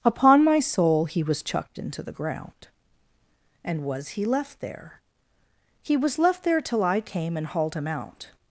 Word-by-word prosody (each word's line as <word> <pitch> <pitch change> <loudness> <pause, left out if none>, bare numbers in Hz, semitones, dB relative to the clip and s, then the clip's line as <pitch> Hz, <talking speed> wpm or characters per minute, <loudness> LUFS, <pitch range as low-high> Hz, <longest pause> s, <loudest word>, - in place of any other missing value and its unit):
'Upon 270 +5 +7
my 310 0 +5
soul 165 - +2
he 165 +1 -3
was 155 -1 -2
chucked - - -5
into - - -8
the - - -11
ground!' - - -9 0.9
'And 160 -4 -4
was 140 0 -6
he 205 - -4
left 280 +4 -2
there?' - - -12 0.8
'He 295 - +1
was 290 +1 0
left 360 +3 +2
there 330 -2 +2
till 230 -7 -1
I 185 +4 +1
came 170 -5 -5
and 155 - -4
hauled 155 -1 -3
him 155 -1 -5
out.' 160 -2 -8
190 Hz, 175 wpm, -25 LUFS, -, 0.9 s, Upon